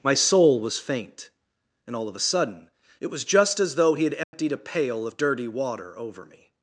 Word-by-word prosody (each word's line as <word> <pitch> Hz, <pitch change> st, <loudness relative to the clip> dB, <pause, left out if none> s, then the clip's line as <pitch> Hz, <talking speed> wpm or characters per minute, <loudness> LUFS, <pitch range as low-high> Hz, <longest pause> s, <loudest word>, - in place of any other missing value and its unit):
My 140 Hz, 0 st, +3 dB
soul 140 Hz, -1 st, +6 dB
was 115 Hz, 0 st, -4 dB
faint, -, -, -8 dB, 0.6 s
and 120 Hz, -, -13 dB
all 110 Hz, -2 st, -5 dB
of 105 Hz, -, -11 dB
a 100 Hz, -, -10 dB
sudden -, -, -1 dB, 0.3 s
it -, -, -5 dB
was -, -, -7 dB
just 200 Hz, +1 st, +4 dB
as 190 Hz, -3 st, 0 dB
though 160 Hz, -2 st, +4 dB
he 155 Hz, -, -2 dB
had 155 Hz, -2 st, 0 dB
emptied 160 Hz, -2 st, -4 dB
a -, -, -4 dB
pail 115 Hz, -2 st, -4 dB
of 115 Hz, -, -8 dB
dirty 140 Hz, -4 st, -1 dB
water 115 Hz, -6 st, -7 dB
over 95 Hz, -7 st, -13 dB
me. 75 Hz, -, -29 dB
135 Hz, 215 wpm, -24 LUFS, 115-160 Hz, 0.6 s, soul